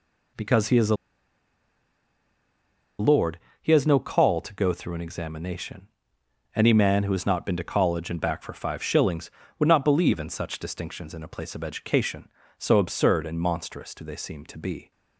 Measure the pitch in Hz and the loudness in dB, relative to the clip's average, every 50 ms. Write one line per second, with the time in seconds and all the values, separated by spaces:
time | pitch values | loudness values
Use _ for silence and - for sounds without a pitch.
0 | _ _ _ _ _ _ _ - 107 - 127 113 107 - 123 120 110 104 110 - | _ _ _ _ _ _ _ -10 0 2 2 2 4 4 4 4 4 4 2 0
1 | _ _ _ _ _ _ _ _ _ _ _ _ _ _ _ _ _ _ _ _ | _ _ _ _ _ _ _ _ _ _ _ _ _ _ _ _ _ _ _ _
2 | _ _ _ _ _ _ _ _ _ _ _ _ _ _ _ _ _ _ _ - | _ _ _ _ _ _ _ _ _ _ _ _ _ _ _ _ _ _ _ 0
3 | 104 135 151 123 87 82 80 - _ _ _ _ _ - 160 151 131 151 143 131 | 2 4 4 4 4 0 -2 -6 _ _ _ _ _ 4 4 4 6 4 2 2
4 | - - - - 156 110 87 82 - - - - 101 92 87 - - 90 85 85 | 2 0 2 2 4 4 2 0 -4 -8 -4 0 0 0 0 -2 -6 -8 -6 -6
5 | 85 80 - - 82 78 80 80 82 92 87 82 - - - 87 - _ _ _ | -6 -8 -8 -8 -8 -6 -6 -6 -6 -6 -6 -8 -8 -12 -12 -16 -18 _ _ _
6 | _ _ _ _ _ _ _ _ _ _ _ 120 113 117 113 107 104 98 98 101 | _ _ _ _ _ _ _ _ _ _ _ 4 4 6 6 6 6 6 4 4
7 | 98 98 98 90 - 104 92 82 - - 90 82 87 - - 104 95 87 85 85 | 2 2 0 0 2 0 0 0 0 -4 -4 -4 -6 -2 0 2 2 2 0 -2
8 | 82 - 87 82 85 82 80 - - - 90 - - 80 76 76 - - - 156 | -4 -6 -6 -4 -2 -4 -4 -6 -8 -14 -12 -8 -6 -6 -6 -6 -6 0 2 2
9 | 131 95 85 82 - - _ _ - _ _ _ 151 151 165 147 131 151 143 156 | 2 2 0 -4 -8 -14 _ _ -20 _ _ _ 2 4 4 4 4 2 2 4
10 | 180 139 101 80 76 76 - - 87 - - - - - - - 85 80 - - | 2 2 2 0 -4 -8 -6 -6 -6 -6 -6 -10 -8 -10 -8 -8 -8 -8 -8 -12
11 | 90 - - 82 80 82 - - - - - - 80 78 78 - _ - - 135 | -12 -10 -10 -10 -12 -10 -10 -10 -10 -8 -8 -8 -8 -8 -8 -10 _ -2 0 0
12 | 117 - - 76 - _ _ _ _ _ _ _ - - 117 104 95 87 - - | 0 -2 -8 -12 -16 _ _ _ _ _ _ _ 2 4 4 4 4 2 0 2
13 | - 120 95 80 80 80 82 82 87 90 85 82 - - - 71 - - - - | 2 4 4 2 0 -4 -4 0 0 0 0 -2 -6 -10 -12 -12 -14 -14 -14 -12
14 | 82 76 76 - - - 82 73 - - - 82 - 95 82 73 - _ _ _ | -12 -12 -10 -10 -10 -12 -12 -12 -14 -14 -14 -8 -6 -6 -6 -8 -12 _ _ _
15 | _ _ _ | _ _ _